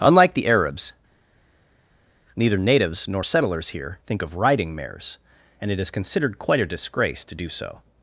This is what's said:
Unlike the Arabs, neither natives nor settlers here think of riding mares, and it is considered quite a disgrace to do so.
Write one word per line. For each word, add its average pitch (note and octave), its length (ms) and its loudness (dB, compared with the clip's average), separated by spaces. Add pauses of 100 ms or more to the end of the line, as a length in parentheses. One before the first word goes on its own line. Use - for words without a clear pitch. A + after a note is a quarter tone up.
Unlike F3+ 300 6
the - 140 -2
Arabs, E2 460 2 (1400)
neither A2 200 2
natives F#2+ 520 2
nor F#2+ 160 -2
settlers F#2 460 0
here D2+ 360 -10
think G#2 160 -4
of E2 140 -6
riding G2 400 0
mares, C2 420 -12 (440)
and G#2 100 -4
it G2 80 0
is F#2+ 140 -4
considered A2+ 480 -2
quite D#3 180 0
a G#2 80 0
disgrace E2+ 600 -4
to F2 100 -14
do E2+ 120 -6
so. - 360 -12 (180)